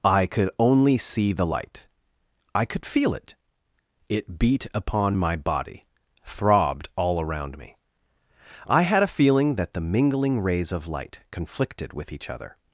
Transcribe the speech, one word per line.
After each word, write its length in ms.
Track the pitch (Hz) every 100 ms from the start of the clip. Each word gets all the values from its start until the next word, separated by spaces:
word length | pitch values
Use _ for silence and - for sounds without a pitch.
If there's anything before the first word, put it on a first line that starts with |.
I 220 | 98 95
could 240 | 92 - 95 -
only 400 | 117 135 139 127
see 340 | - - 104
the 140 | 92
light; 420 | 85 73 - - _ _ _ _ _ _ _
I 100 | -
could 200 | 117 -
feel 280 | - 285 285
it. 220 | 82 - - _ _ _ _ _ _ _
It 300 | 107 - 85
beat 280 | 117 131 -
upon 440 | 110 - 107 101 98
my 200 | 85 82
body; 460 | 78 71 65 - _ _ _ _
throbbed 640 | - - 104 104 78 69 - -
all 240 | 87 87
around 380 | 80 76 71 71
me. 180 | - _ _ _ _ _ _ _ - - -
I 160 | 147
had 200 | 175 196
a 60 | 202
feeling 480 | - 139 135 147 113
that 180 | 87
the 60 | 90
mingling 600 | 82 104 143 135 139 127
rays 320 | 95 90 85
of 160 | 90 78
light 320 | 76 - - _
conflicted 600 | - 80 - 135 - -
with 200 | 71 -
each 180 | 71 -
other. 260 | 60 52 - _